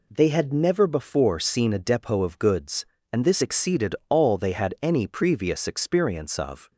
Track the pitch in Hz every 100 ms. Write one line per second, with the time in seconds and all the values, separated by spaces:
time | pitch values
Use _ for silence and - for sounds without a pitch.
0 | _ 107 156 156 143 143 170 185 196 143
1 | - 147 117 82 - - 117 101 92 120
2 | - 104 90 - 107 92 71 - - _
3 | _ 117 139 190 - - - 175 101 -
4 | _ 156 139 98 95 92 95 - 156 160
5 | 95 - 175 131 90 85 - - - 175
6 | 151 82 78 - 69 69 -